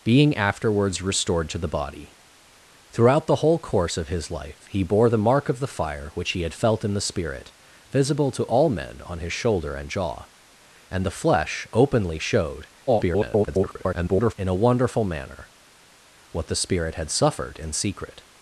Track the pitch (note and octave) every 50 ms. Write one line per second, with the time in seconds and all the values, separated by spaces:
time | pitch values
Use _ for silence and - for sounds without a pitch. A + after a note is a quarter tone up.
0 | _ A2 A#2 C#3 D3 D3 - - G#2 G2+ G2 - - A2+ G#2 G2+ G2+ G2 F2+ E2+
1 | F2+ F#2+ F#2+ - - - F2+ E2 E2 D#2 - E2+ E2+ D#2 - D2+ C#2+ C#2 C#2+ D2
2 | C#2+ - - - - _ _ _ _ - - - - - - - - - - -
3 | A#2 A#2+ C3+ D3+ - - D3 - - D3+ E3+ D#3+ - - - G2+ F2 E2 - F#2
4 | E2 - F2+ E2+ D#2 - F2 - - D#2+ - - - - - G2 F#2+ E2 G#2 G2+
5 | A#2+ A#2 A#2 A2 G#2 A2+ C3 C#3 - - C#3 B2 C#3 - - - E2+ D#2 D2+ C#2+
6 | C#2+ D2+ - A2 A2+ - - F#2 E2 E2 - - - A2+ A2 A2 - G#2 G2+ G2+
7 | - - - G2+ E2 D#2 C2+ B1 - - - - - - - - - - - C3
8 | C#3 C3 D3+ C#3+ D3 C3+ - - A2+ - A2 B2 D#3 E3+ A#2 D#2 C2+ A#1+ A#1 C2+
9 | D2 - F2+ E2 D#2+ E2+ - - - A#2+ G#2 F2+ D#2 D2 C#2 C#2+ D2 D2 - G2
10 | F#2 D2 A#1+ - - - - - - - - - - - - - - - - F#2
11 | F#2 G2 - - - E3 C#3+ E2+ D2+ - - - - - - G#2+ C3+ C#3 - A#2+
12 | G2 E2+ D#2+ D#2+ - - - A2 E2+ D2+ C#2 D2 - - - - - - A#2+ G#2
13 | - F2+ E2 F#2+ - - - G#2+ G#2+ - - F#2+ F#2+ - - - - F#2+ F2 F2
14 | E2+ F2 F#2+ F#2+ A#2 A2 - - F#2+ F#2 F#2 F#2 A2 B2 B2 B2 C3 A#2 - B2
15 | A2 F#2+ E2 D2 B1+ - - - - - - - - - - - - _ - _
16 | _ - _ - - - - F2 E2 - F2+ - - - G2 F2 E2 D#2+ D#2 E2
17 | D#2+ D2+ - - C#3+ D3+ - - C2 B1+ D2+ - D#2+ D#2+ D#2 - - G#2 F#2+ -
18 | D#2+ - - - - - - -